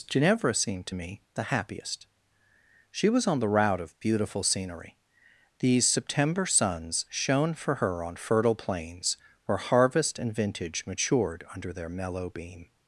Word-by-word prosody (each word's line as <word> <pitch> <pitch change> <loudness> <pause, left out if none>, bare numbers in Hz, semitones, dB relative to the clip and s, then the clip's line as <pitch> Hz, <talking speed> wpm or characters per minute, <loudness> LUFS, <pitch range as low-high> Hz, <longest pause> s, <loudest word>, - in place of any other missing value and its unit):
Ginevra 190 +12 +3
seemed 95 -5 -1
to 95 - -6
me 90 +2 -9
the - - -3
happiest. - - -4 0.8
She 195 - +2
was 245 -1 +2
on 170 -9 +2
the 110 -3 0
route 105 -3 +3
of 80 -2 -14
beautiful 105 -2 -1
scenery; 90 -3 -1 0.6
these 125 -2 +5
September 145 +9 +2
suns 85 - +2
shone 145 +4 +1
for 150 -2 -2
her 95 -9 -2
on 85 0 -8
fertile 115 +3 +2
plains, 90 -3 -3 0.3
where - - 0
harvest 130 +5 +3
and 120 -3 -4
vintage 100 -7 -4
matured 85 +2 0
under 95 -1 -9
their 85 -3 -9
mellow 90 0 -6
beam. 85 +1 -14
105 Hz, 150 wpm, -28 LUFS, 90-130 Hz, 0.8 s, these